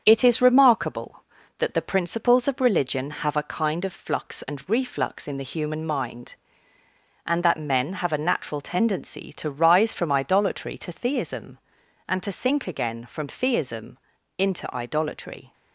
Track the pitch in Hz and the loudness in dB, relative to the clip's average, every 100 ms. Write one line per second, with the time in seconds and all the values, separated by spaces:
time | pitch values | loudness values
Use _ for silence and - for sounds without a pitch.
0 | - 226 247 233 247 247 269 226 - - | 6 6 6 6 6 8 8 6 0 -6
1 | 117 - _ _ _ _ 156 165 - 190 | -8 -14 _ _ _ _ 0 0 0 -2
2 | 175 - - 247 277 262 254 180 131 135 | 0 -2 4 4 2 2 2 2 0 -4
3 | 139 - 151 151 - - 156 165 185 - | -6 -2 -2 -2 -4 -2 0 0 -4 -6
4 | - 139 - - - 143 - 240 254 - | -4 -4 -2 -8 -6 -8 0 0 0 -2
5 | 127 - - 139 135 165 151 156 160 143 | -4 -4 -6 -6 -6 -4 -2 -2 -2 -2
6 | 123 117 117 - _ _ _ _ _ _ | -4 -8 -16 -18 _ _ _ _ _ _
7 | _ _ - 170 170 - 151 131 139 190 | _ _ -2 0 2 0 0 0 0 -4
8 | 175 147 160 180 - 147 - 180 226 180 | -2 0 0 -2 -4 -8 -4 0 0 0
9 | - - - - 156 139 165 180 220 - | -6 -10 -10 -8 -8 2 4 6 4 -2
10 | 160 139 135 190 208 - - 123 - - | 0 0 2 2 2 -4 -8 -8 -10 -4
11 | 247 277 175 120 101 - _ _ _ _ | -2 -2 -4 -6 -10 -18 _ _ _ _
12 | - 185 196 - 254 285 - - 120 117 | -4 -4 -2 -2 0 0 -2 -4 -4 -4
13 | 117 - 143 - 262 226 139 113 113 123 | -8 -6 -6 -2 0 0 -2 -6 -8 -16
14 | _ _ _ - 196 180 - 123 120 151 | _ _ _ -2 0 0 -6 -6 -2 -2
15 | 156 - - - 123 _ _ | -2 -6 -12 -14 -16 _ _